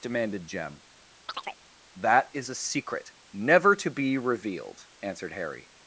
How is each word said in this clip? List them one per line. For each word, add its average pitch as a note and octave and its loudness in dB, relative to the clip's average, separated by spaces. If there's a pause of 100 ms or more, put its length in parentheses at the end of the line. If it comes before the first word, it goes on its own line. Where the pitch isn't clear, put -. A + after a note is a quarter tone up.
demanded A2 -2
Jem. D#2 -8 (1120)
"That A2 4
is C3 -6
a B2 -8
secret, - -6 (200)
never E3 6
to F#3 -4
be C3+ 0
revealed," G2 -4 (120)
answered F#2+ -6
Harry. D#2 -8 (160)